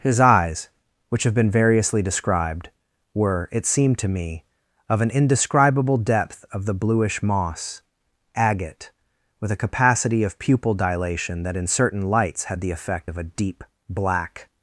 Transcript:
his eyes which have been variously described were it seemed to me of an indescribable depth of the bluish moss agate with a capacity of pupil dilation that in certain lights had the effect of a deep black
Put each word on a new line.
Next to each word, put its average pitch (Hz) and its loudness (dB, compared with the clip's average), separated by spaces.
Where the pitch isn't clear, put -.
his 123 2
eyes 95 4
which 117 -2
have 110 0
been 113 2
variously 113 4
described 87 -2
were 95 0
it 113 -4
seemed 135 2
to - -2
me 85 -6
of 110 2
an 113 0
indescribable 139 2
depth 107 -2
of 98 -6
the 107 -2
bluish 110 0
moss 95 -4
agate 101 -2
with 107 -4
a 104 -2
capacity 117 2
of 98 -4
pupil 120 2
dilation 87 -4
that 90 -4
in 90 -4
certain 98 0
lights 104 0
had 90 -8
the 92 -4
effect 90 -6
of 85 -8
a 85 -6
deep 95 -6
black 92 -4